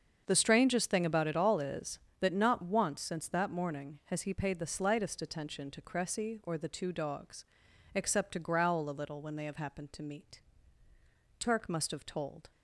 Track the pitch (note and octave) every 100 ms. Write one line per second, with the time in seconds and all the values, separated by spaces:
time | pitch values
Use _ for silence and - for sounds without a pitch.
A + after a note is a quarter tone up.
0 | _ _ - F#3 - A3+ C4 A#3+ - F#3+
1 | E3+ D#3+ D#3 D#3 G3+ F#3+ C#3 - - -
2 | - _ F#3 F#3+ A3 B3 F3 A3 F3+ C#3+
3 | - E3 - F3 F#3+ F3 F3+ C#3+ C#3 D3
4 | _ F3+ G3+ F#3 G3 F3+ E3+ - G3 A3+
5 | G3 - D#3 E3 D3+ - C#3 C#3+ - F3
6 | F3+ - G#3+ A3 F3 E3 D#3 - F3+ E3+
7 | D3+ C#3+ - - - _ _ - - G3
8 | - G#3 F#3+ F3+ D#3+ E3+ F3 E3+ D3 C#3+
9 | D3 D3 D3+ D3+ D3+ D3 D3 - C#3+ -
10 | D3 D3 _ - _ - - _ - -
11 | - _ _ _ A#3+ A3+ - E3 - C#3+
12 | - D#3 C#3 D#3+ - _